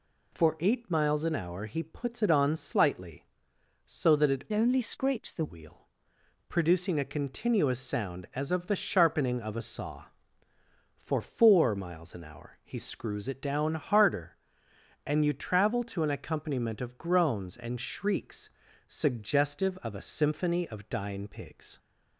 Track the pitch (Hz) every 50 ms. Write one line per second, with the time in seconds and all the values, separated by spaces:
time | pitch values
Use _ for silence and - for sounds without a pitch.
0 | _ _ _ _ _ _ _ - 170 160 151 - 165 196 247 247 - - 175 156
1 | 151 151 151 147 151 165 160 113 90 87 87 92 107 104 - 160 160 - - -
2 | - 240 - - 220 180 160 143 139 143 160 160 - - - 214 175 147 - -
3 | 92 87 78 76 _ _ _ _ _ _ _ _ _ _ _ _ _ - - -
4 | - 170 156 147 151 139 139 127 - _ 208 208 226 247 254 262 233 - - -
5 | 262 269 269 - - - - - 156 - 87 82 78 78 - - _ _ _ _
6 | _ _ _ _ _ _ _ _ _ _ - 170 160 156 180 175 - - 170 147
7 | 139 135 - 151 143 135 - - - 240 240 214 156 131 127 127 - - - 123
8 | 104 92 87 90 90 - - 143 139 139 180 180 175 - 202 - - - - 196
9 | 170 160 - 160 135 123 123 123 104 107 104 113 104 - - - 98 80 73 71
10 | - - _ _ _ _ _ _ _ _ _ _ _ _ _ _ _ _ _ _
11 | - - 143 120 - - - - 233 226 202 175 147 120 104 98 95 87 85 80
12 | 82 - - 87 82 78 76 80 80 - - _ _ - - 117 - - - _
13 | - 110 104 104 101 127 131 - - 143 143 147 151 156 160 156 - - 208 214
14 | 208 180 113 90 85 85 _ _ _ _ _ _ _ _ _ _ _ _ _ _
15 | _ - 147 156 151 147 143 - - - 185 180 196 214 226 240 240 - - 170
16 | 156 151 143 135 - - 165 151 - 156 143 127 120 113 113 - 131 120 - _
17 | - 170 180 180 170 147 117 101 95 90 - - - 117 123 120 - - - -
18 | - 202 202 - - - - - - - _ _ _ - - _ _ _ - -
19 | - 143 127 113 104 - - 143 147 - - - 190 190 180 185 - 117 104 95
20 | - - - - 151 151 151 - - 170 170 175 175 - 110 101 101 _ - 107
21 | 98 101 98 98 101 104 - 117 87 - - - - - - - _ _ _ _
22 | _ _ _